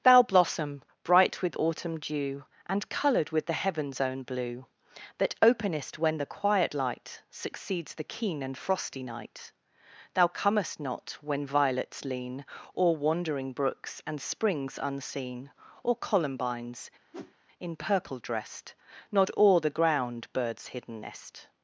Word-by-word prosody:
Thou 250 Hz, 0 st, +11 dB
blossom, 165 Hz, -, +3 dB, 0.2 s
bright 180 Hz, +2 st, +6 dB
with 180 Hz, -, 0 dB
autumn 165 Hz, 0 st, -1 dB
dew, 140 Hz, -2 st, -4 dB, 0.2 s
And 195 Hz, +3 st, -2 dB
colored 275 Hz, -, +2 dB
with 160 Hz, -1 st, 0 dB
the 165 Hz, -, -1 dB
heaven's 150 Hz, -8 st, -2 dB
own 130 Hz, 0 st, -1 dB
blue, 125 Hz, 0 st, -5 dB, 0.5 s
That -, -, +1 dB
openest 205 Hz, -, +3 dB
when 160 Hz, -1 st, +2 dB
the 145 Hz, -, -2 dB
quiet 205 Hz, +1 st, +2 dB
light 130 Hz, -4 st, -4 dB
Succeeds 175 Hz, -5 st, -6 dB
the 155 Hz, -, -5 dB
keen 190 Hz, -6 st, -4 dB
and 135 Hz, 0 st, -5 dB
frosty 185 Hz, -8 st, -2 dB
night; 120 Hz, -2 st, -10 dB, 0.6 s
Thou 180 Hz, -1 st, +7 dB
comest 200 Hz, +1 st, 0 dB
not 135 Hz, -4 st, -6 dB
when 145 Hz, -1 st, -2 dB
violets 140 Hz, -2 st, +1 dB
lean 130 Hz, 0 st, -5 dB, 0.3 s
O'er 175 Hz, -3 st, +4 dB
wandering 150 Hz, -3 st, -1 dB
brooks 135 Hz, 0 st, -3 dB
and 155 Hz, -1 st, -4 dB
springs 145 Hz, -5 st, -2 dB
unseen, 135 Hz, -1 st, -5 dB, 0.3 s
Or 240 Hz, 0 st, +2 dB
columbines, 125 Hz, -, -2 dB, 0.7 s
in 170 Hz, -2 st, -7 dB
purple 185 Hz, -8 st, -1 dB
dressed, 115 Hz, -2 st, -6 dB, 0.4 s
Nod 195 Hz, -2 st, +4 dB
o'er 195 Hz, -4 st, +8 dB
the 155 Hz, -1 st, +1 dB
ground 140 Hz, -7 st, +1 dB
bird's 120 Hz, -3 st, -3 dB
hidden 115 Hz, -3 st, -9 dB
nest. 110 Hz, -, -13 dB
150 Hz, 135 wpm, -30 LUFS, 130-180 Hz, 0.7 s, Thou